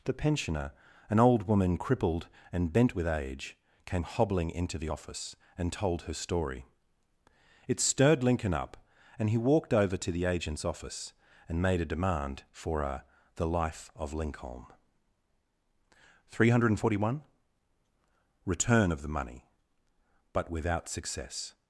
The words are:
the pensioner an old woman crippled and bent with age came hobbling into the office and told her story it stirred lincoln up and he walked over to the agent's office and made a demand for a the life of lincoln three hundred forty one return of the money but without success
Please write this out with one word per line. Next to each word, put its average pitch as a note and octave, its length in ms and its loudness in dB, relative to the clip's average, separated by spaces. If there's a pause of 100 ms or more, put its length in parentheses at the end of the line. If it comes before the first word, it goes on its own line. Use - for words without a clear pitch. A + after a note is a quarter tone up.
the C3 80 -2
pensioner D#2+ 580 -2 (380)
an G#2+ 100 4
old A#2 280 6
woman F#2+ 300 4
crippled F2 520 0 (240)
and F2 200 0
bent A#2 240 4
with E2 100 -2
age C#2 520 -4 (280)
came F2 180 -2
hobbling F#2+ 460 0
into E2 280 -4
the D#2 120 -6
office - 460 -10 (220)
and F2+ 160 -2
told F2 300 -2
her D#2+ 120 -8
story C#2+ 520 -4 (1000)
it B2 140 -2
stirred C#3 420 4
lincoln A#2+ 320 2
up C2+ 220 -4 (420)
and G#2+ 120 0
he A#2 80 2
walked C#3 360 2
over G2+ 220 4
to F#2 160 -4
the F2 120 -2
agent's E2+ 400 -2
office - 500 -8 (340)
and E2 140 0
made F#2 180 2
a E2 60 0
demand D#2 680 -2
for D#2 300 -4
a C#2 220 -6 (320)
the F2 120 -2
life E2 480 -4
of D#2 180 -8
lincoln C2+ 540 -8 (1600)
three - 220 4
hundred A#2 320 4
forty G#2 280 2
one C#3+ 160 -4 (1200)
return G2+ 460 4
of D2 100 -2
the D2+ 80 -8
money B1+ 400 -8 (840)
but F2+ 180 -2
without E2 380 -2
success - 680 -10 (140)